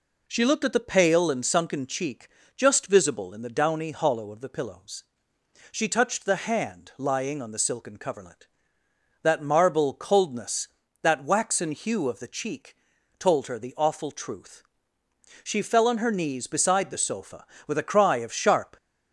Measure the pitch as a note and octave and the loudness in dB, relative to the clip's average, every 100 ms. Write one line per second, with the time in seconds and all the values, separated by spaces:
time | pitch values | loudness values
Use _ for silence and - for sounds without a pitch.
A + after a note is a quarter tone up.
0 | _ _ _ - A#3+ D4+ C4+ A3+ - F#3+ | _ _ _ 0 2 2 2 0 2 4
1 | F3 E3 E3+ B2+ B2 F3 E3 D#3 C3 - | 6 4 4 0 0 0 0 -6 -8 -6
2 | E3 A2+ - _ _ - C4+ C4+ - G3 | -6 -6 -20 _ _ 0 2 2 4 4
3 | D3 A2 F#2 G#2+ A#2+ A#2 D#3 D#3+ D#3+ C#3+ | 4 -4 -10 -12 -6 0 0 0 -6 0
4 | D#3 A2+ G#2 G#2 C3 - A#2 F2+ - - | 0 0 -6 -12 -10 -8 -8 -10 -18 -18
5 | _ _ _ _ _ _ - - G#3+ A3 | _ _ _ _ _ _ -14 -6 -2 0
6 | A#3+ - - F#3 - A3+ A#2+ F2+ F2 - | 0 -2 -2 -2 0 -2 -4 -10 -20 -6
7 | C3+ C3+ C3+ D3 A#2 G#2+ - A#2+ A2+ G#2 | -2 -2 -4 -6 -8 -6 -4 -4 -10 -12
8 | - A2 F2+ - _ _ _ _ _ _ | -10 -10 -16 -20 _ _ _ _ _ _
9 | _ _ D#3+ D#3 D3 D3+ F3+ D#3 C#3+ B2 | _ _ 0 0 2 4 4 4 0 -2
10 | - G3+ F3+ A#2+ G2 - - _ _ _ | 2 4 4 -4 -8 -8 -8 _ _ _
11 | E3 D3 C3 G3 A3+ - E3 D3 G#3+ A3+ | 0 0 2 0 2 -4 -4 -6 -4 -2
12 | C3+ A2 A#2+ - A3+ C#3+ - _ _ _ | -2 -4 -10 -10 -8 -10 -14 _ _ _
13 | _ _ F#3+ D3+ B2 A#2 B2 - D#3 - | _ _ 2 2 0 -10 -10 0 0 0
14 | D3+ - - G2 - - _ _ _ _ | -10 -10 -10 -12 -14 -20 _ _ _ _
15 | _ _ _ - - G#3 - A#3 A3+ A#3 | _ _ _ -18 -4 -4 2 2 2 0
16 | A#3+ G3 D#3 B2+ - D3+ - F#3+ D#3 - | -2 -2 -4 -4 -6 -2 2 2 0 -6
17 | - G#2+ - F#2 _ - - D3 - G#3 | -6 -6 -10 -20 _ -20 -4 -4 2 4
18 | G3 B2+ A#2 - G#3+ D3+ G2 _ _ _ | 4 2 -4 0 4 4 0 _ _ _
19 | _ | _